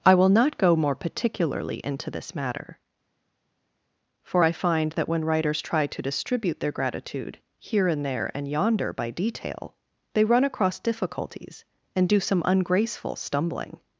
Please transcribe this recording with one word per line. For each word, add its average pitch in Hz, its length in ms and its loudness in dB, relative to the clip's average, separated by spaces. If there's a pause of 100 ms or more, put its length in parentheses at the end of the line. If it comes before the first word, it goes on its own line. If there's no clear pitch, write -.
I 185 100 10
will 185 140 6
not 233 280 4
go 175 180 6
more 151 200 0
particularly - 880 -4
into - 280 -6
this 160 240 -10
matter, - 440 -8 (1400)
for 175 220 2
I 165 100 4
find 160 400 0
that - 160 -2
when 165 160 -2
writers 156 360 0
try 151 260 0
to - 160 -8
distribute 180 580 -2
their 147 120 -2
gratitude - 680 -6 (200)
here 196 300 0
and 147 160 0
there 127 300 -2
and 143 120 -4
yonder 151 460 0
by 117 180 -4
detail - 640 -6 (380)
they 214 120 4
run 240 200 4
across 208 340 0
difficulties - 840 -6 (320)
and 185 120 4
do 208 120 6
some 185 240 0
ungraceful 190 720 0
stumbling. - 640 -4 (200)